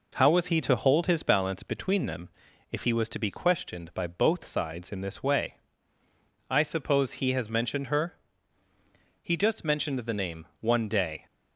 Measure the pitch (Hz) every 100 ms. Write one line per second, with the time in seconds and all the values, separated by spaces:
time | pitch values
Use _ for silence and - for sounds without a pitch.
0 | _ - 135 175 - 160 143 123 131 151
1 | 170 165 - 101 95 95 - 113 - 196
2 | 110 82 90 _ - _ _ 107 123 117
3 | 113 107 104 - 175 180 - 87 82 -
4 | 87 90 131 175 - - 80 82 - 95
5 | 95 - 135 139 82 _ _ _ _ _
6 | _ _ _ _ _ 135 156 160 - 139
7 | 135 - 131 131 107 113 123 143 127 147
8 | 170 _ _ _ _ _ _ _ _ _
9 | _ _ - 170 208 - 156 147 147 135
10 | 117 104 92 82 80 _ 110 120 107 107
11 | 85 78 _ _ _